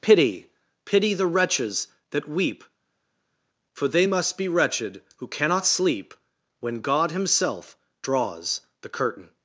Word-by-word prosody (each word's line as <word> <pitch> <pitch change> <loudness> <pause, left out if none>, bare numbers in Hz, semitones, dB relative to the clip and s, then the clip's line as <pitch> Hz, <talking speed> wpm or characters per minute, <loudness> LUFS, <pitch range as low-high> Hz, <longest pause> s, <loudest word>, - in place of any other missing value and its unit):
Pity, 430 - +5 0.4
pity 205 +1 +3
the 190 -1 +1
wretches 170 - +1 0.2
that - - -3
weep, - - -2 1.1
For 140 - -2
they 170 +6 +4
must 180 -2 +1
be 190 -1 -3
wretched, 175 0 0 0.2
who - - -11
cannot 180 +6 0
sleep 180 - +2 0.5
When 120 -1 -5
God 155 +7 +1
himself 190 0 0 0.3
draws 105 -11 -2 0.2
the - - -12
curtain! - - -4
175 Hz, 125 wpm, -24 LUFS, 135-190 Hz, 1.1 s, Pity